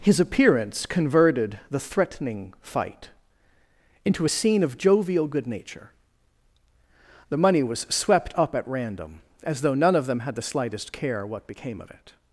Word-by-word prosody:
His 205 -3 +5
appearance 170 - +3
converted 155 - +3
the 140 - -3
threatening 120 - -4
fight - - -6 0.9
into 190 -4 0
a 155 - +3
scene 215 +3 +2
of 135 -7 -2
jovial 185 -5 +3
good 145 -3 -4
nature. 105 -7 -11 1.4
The 145 - -2
money 170 -4 +4
was 115 -1 -4
swept - - +2
up - - +1
at - - -2
random, 105 -11 -8 0.2
as 155 -5 -4
though 150 -3 +1
none 170 +5 +5
of 140 -5 -1
them 125 -2 -2
had 130 -2 -8
the - - -5
slightest 115 -5 -5
care 120 -9 -5
what 110 +1 -11
became - - -11
of - - -19
it. - - -24
140 Hz, 160 wpm, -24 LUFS, 115-170 Hz, 1.4 s, His